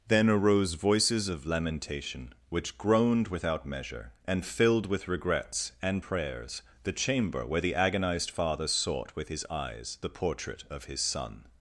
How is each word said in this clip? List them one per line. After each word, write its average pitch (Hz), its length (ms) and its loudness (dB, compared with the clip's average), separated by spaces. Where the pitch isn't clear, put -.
Then 110 220 6
arose 101 440 6
voices 104 560 2
of 73 160 -6
lamentation, 78 880 -4
which - 280 -4
groaned 113 520 4
without 82 360 -2
measure, 64 460 -8
and 92 200 0
filled 117 420 2
with 92 200 -2
regrets 87 640 -2
and 95 220 -2
prayers 67 640 -6
the 95 80 -2
chamber 98 520 0
where 78 160 0
the 85 140 0
agonized 92 560 0
father 80 360 -2
sought - 480 -2
with 78 140 -6
his 76 220 -6
eyes 64 500 -8
the 87 80 -6
portrait - 600 -4
of 71 140 -10
his 69 160 -8
son. 57 460 -6